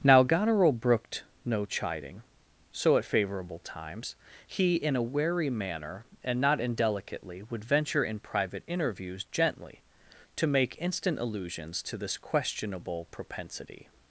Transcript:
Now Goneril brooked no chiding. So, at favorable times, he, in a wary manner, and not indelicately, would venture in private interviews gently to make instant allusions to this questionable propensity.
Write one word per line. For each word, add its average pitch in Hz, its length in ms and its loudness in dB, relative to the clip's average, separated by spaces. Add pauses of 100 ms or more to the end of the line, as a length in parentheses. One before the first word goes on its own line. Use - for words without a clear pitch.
Now 131 200 10
Goneril 185 480 4
brooked 120 540 0 (200)
no 107 200 0
chiding. 82 580 -6 (480)
So, 151 260 4
at 110 80 2
favorable 95 580 0
times, 80 520 -10 (320)
he, 180 280 2
in 147 200 0
a 127 60 2
wary 147 480 0
manner, 95 560 -4 (180)
and 123 160 0
not 139 220 2
indelicately, 107 880 -2
would 110 160 -6
venture 147 380 2
in 104 160 -4
private 98 460 -4
interviews 101 640 -4
gently - 520 -2 (560)
to 156 100 2
make 135 320 2
instant 175 400 -2
allusions 90 640 -6
to - 140 -8
this 98 200 -4
questionable 92 920 -4
propensity. - 800 -12 (180)